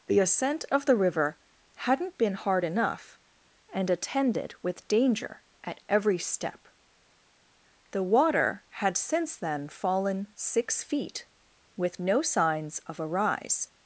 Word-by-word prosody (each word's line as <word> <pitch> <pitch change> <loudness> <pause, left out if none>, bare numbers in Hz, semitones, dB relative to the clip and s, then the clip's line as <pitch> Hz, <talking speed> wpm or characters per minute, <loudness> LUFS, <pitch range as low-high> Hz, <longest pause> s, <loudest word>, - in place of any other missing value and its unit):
The - - +5
ascent 260 - +3
of 280 +1 +2
the 260 - +7
river 160 -7 +1 0.4
hadn't 345 +9 -1
been 220 -4 +2
hard 190 -1 0
enough 175 +7 -2 0.5
and 190 -1 -1
attended 245 +8 0
with 180 0 -5
danger 230 +1 +1 0.2
at - - -9
every 210 -2 +3
step; 170 - -4 1.2
the 195 -2 -1
water 255 - +3
had 195 -3 0
since 325 0 -1
then 150 -4 -5
fallen 195 +2 -1
six 230 +3 0
feet, 290 -1 -5 0.5
with 180 -1 -3
no 195 +8 +2
signs 160 - +1
of 165 - -11
a 160 - -4
rise. 195 +5 0
195 Hz, 130 wpm, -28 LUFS, 180-250 Hz, 1.2 s, the